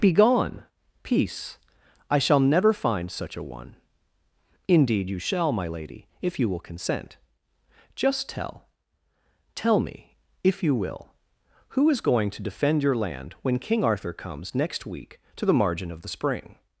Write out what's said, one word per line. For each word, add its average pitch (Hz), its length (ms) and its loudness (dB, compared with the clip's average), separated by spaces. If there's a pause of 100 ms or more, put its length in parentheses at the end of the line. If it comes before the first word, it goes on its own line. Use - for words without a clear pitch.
"Begone! 202 600 4 (400)
Peace! - 560 -2 (500)
I 147 80 2
shall 143 220 4
never 165 340 4
find 95 380 -2
such - 260 -10
a 85 60 -8
one." 60 320 -12 (920)
"Indeed 113 440 4
you 95 80 -4
shall, 170 320 -2
my 95 160 -2
lady, 80 400 -10 (160)
if 180 160 -4
you 113 100 2
will 90 100 -4
consent. - 580 -8 (760)
Just - 340 -2
tell - 380 -10 (880)
tell 226 260 2
me, - 380 -8 (260)
if 185 200 2
you 151 100 2
will, 92 400 -4 (640)
who 285 140 6
is 262 100 0
going 110 300 2
to 98 180 -6
defend 147 320 0
your 139 140 2
land 80 480 -4
when 123 160 0
King 220 240 -2
Arthur 104 280 0
comes 85 440 -10
next - 320 -4
week 80 340 -12 (140)
to - 100 -6
the 180 140 4
margin 87 320 0
of 82 100 -12
the - 140 -12
spring? - 420 -6 (240)